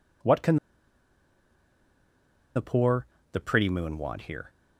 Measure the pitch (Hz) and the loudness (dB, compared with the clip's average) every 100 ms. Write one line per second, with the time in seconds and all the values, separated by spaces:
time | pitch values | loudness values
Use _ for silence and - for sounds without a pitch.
0 | _ _ 117 143 - 156 _ _ _ _ | _ _ 0 2 4 2 _ _ _ _
1 | _ _ _ _ _ _ _ _ _ _ | _ _ _ _ _ _ _ _ _ _
2 | _ _ _ _ _ 127 - 127 123 123 | _ _ _ _ _ -6 -2 2 2 0
3 | - _ _ 95 - 117 101 90 82 78 | -4 _ _ -8 0 2 2 0 -4 -6
4 | 73 53 - 69 - _ _ | -8 -10 -12 -14 -14 _ _